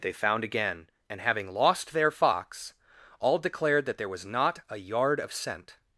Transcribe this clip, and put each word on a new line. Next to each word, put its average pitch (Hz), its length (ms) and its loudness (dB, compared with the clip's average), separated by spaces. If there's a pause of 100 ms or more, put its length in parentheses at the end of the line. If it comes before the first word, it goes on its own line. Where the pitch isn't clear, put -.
They 95 100 -4
found 110 320 0
again, 101 460 -4 (200)
and 101 120 -10
having 107 300 0
lost 139 400 2
their 156 200 2
fox, - 680 0 (440)
all 135 200 4
declared 147 480 2
that 117 100 -4
there 104 120 -4
was 92 160 -6
not 131 440 0
a 110 80 -8
yard 120 420 0
of - 140 -8
scent. - 460 -8 (200)